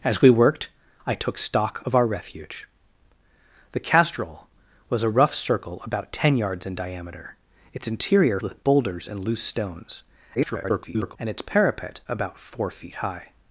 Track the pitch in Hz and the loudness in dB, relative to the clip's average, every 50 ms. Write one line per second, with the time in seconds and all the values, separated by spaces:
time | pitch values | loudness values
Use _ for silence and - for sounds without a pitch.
0 | - 131 107 - - 131 120 113 117 139 151 - - - _ _ _ _ _ _ | 0 -2 2 8 8 8 8 8 6 4 4 0 -12 -14 _ _ _ _ _ _
1 | - 135 110 - - 123 - - - - - 113 107 110 - - - 123 117 127 | -4 -4 -4 -2 -4 -6 -4 -4 -6 -2 0 0 0 0 -4 -8 -4 0 2 2
2 | 120 113 104 85 - - - - - - - - - _ _ _ _ _ _ _ | 2 2 -2 -6 -8 -12 -14 -14 -14 -12 -14 -16 -16 _ _ _ _ _ _ _
3 | _ _ _ _ _ _ _ _ _ _ _ _ _ _ - 123 - - - 165 | _ _ _ _ _ _ _ _ _ _ _ _ _ _ -10 -8 -2 4 4 4
4 | 165 - - - 104 82 - - - _ _ _ _ _ _ _ _ _ 127 110 | 4 4 -2 -8 -8 -8 -10 -18 -20 _ _ _ _ _ _ _ _ _ -2 0
5 | 113 113 107 123 139 147 - - - - 120 104 - - 87 98 - 113 110 104 | 0 2 4 4 4 4 2 -6 -2 -2 -2 -2 -2 -10 -12 -10 -6 -6 -6 -6
6 | - _ - - - 151 139 123 107 95 95 90 - 95 92 87 90 90 92 90 | -6 _ -6 0 2 2 2 2 0 -2 -4 -6 -8 -8 -8 -6 -8 -8 -8 -10
7 | 87 87 - 80 80 - - _ _ _ _ _ _ _ _ - - 113 110 107 | -10 -12 -14 -14 -16 -18 -18 _ _ _ _ _ _ _ _ -8 -4 -4 -4 -4
8 | - - 196 202 175 123 98 92 - 98 - - _ 139 139 143 120 104 90 87 | 2 4 6 6 6 4 2 0 -2 -6 -8 0 _ 4 4 4 4 0 -6 -6
9 | - - 104 101 92 110 117 - - - - 120 104 95 85 82 - - - - | -10 -10 -8 -6 -2 -2 -2 -2 -4 -6 -4 -4 -4 -4 -8 -12 -14 -16 -18 -20
10 | _ _ _ _ _ _ - - - - - - - 98 107 92 - - - 110 | _ _ _ _ _ _ -2 -2 -2 -2 -4 -6 0 0 -2 -2 -2 -4 -4 -4
11 | 101 - - - 120 110 101 - - - - 208 208 147 - - - - - - | -4 -4 -8 -8 -6 -6 -6 -6 -10 0 2 2 2 2 0 -4 -10 -12 -14 -14
12 | _ - 123 107 107 92 - - - - - 120 107 92 - - - 90 - - | _ -8 -6 -6 -6 -8 -8 -16 -20 -18 -6 -6 -6 -6 -6 -10 -18 -16 -10 -6
13 | - 101 90 87 - - _ _ _ _ | -6 -6 -6 -8 -16 -18 _ _ _ _